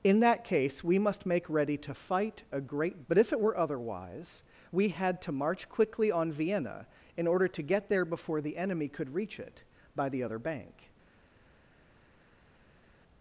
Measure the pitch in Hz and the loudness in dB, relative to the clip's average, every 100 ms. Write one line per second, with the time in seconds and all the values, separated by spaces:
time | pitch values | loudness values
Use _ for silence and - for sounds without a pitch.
0 | 196 208 240 226 - 170 135 - 170 190 | 6 6 6 4 2 2 2 -2 2 4
1 | 208 190 185 175 175 156 143 143 151 139 | 4 0 0 0 2 2 2 0 -6 -12
2 | - 185 220 - - 139 135 147 165 196 | -2 -2 -2 -6 -8 -8 -4 -2 -2 -4
3 | 131 170 233 254 214 214 160 135 117 92 | 2 4 6 4 2 2 0 0 -4 -6
4 | 92 104 180 - - - - 170 208 160 | -8 -12 -14 -18 -20 -20 -4 2 2 2
5 | 185 180 - 139 147 185 - - 214 226 | -2 0 -4 -2 -2 -2 -6 0 0 2
6 | 214 170 160 147 160 202 117 101 101 - | 2 2 -2 -2 -2 0 -4 -10 -16 -20
7 | - - 170 180 185 180 147 196 208 196 | -14 -2 0 2 2 -2 -2 -2 2 0
8 | 170 160 - 151 147 160 190 175 147 - | 0 -4 -4 -4 -4 -4 -4 -4 -4 -6
9 | 135 156 220 - 101 - - - - - | -6 -4 -6 -10 -14 -18 -20 -20 -10 -4
10 | 139 131 117 113 147 143 82 - - _ | -2 -2 -4 -4 -4 -6 -10 -20 -20 _
11 | - _ _ _ _ _ _ _ _ _ | -20 _ _ _ _ _ _ _ _ _
12 | _ _ _ _ _ _ - _ _ _ | _ _ _ _ _ _ -20 _ _ _
13 | _ _ | _ _